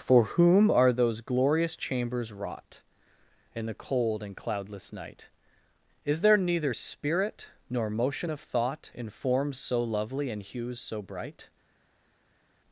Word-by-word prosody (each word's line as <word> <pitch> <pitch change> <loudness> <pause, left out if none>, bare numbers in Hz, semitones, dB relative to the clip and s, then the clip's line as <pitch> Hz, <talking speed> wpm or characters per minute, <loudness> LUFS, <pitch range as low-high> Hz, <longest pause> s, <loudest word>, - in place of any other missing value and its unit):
"For 125 -2 +7
whom 175 - +6
are 125 0 +7
those 115 -2 +1
glorious 140 +7 +2
chambers 120 -3 -3
wrought, 100 0 -9 0.7
In 115 -1 -4
the 110 - -5
cold 115 -5 -1
and 100 -1 -9
cloudless 100 0 -6
night? - - -12 0.8
Is 150 +3 +1
there 210 +1 +8
neither 170 -8 +1
spirit 170 - -2 0.2
nor 120 -3 -1
motion 130 +9 -1
of 150 -2 -4
thought 125 +5 -3
In 120 -3 -8
forms 130 +4 -1
so 125 -2 0
lovely 120 +5 -2
and 105 -3 -6
hues 120 +4 -6
so 110 -1 -5
bright? 95 - -10
125 Hz, 135 wpm, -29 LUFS, 110-145 Hz, 0.8 s, there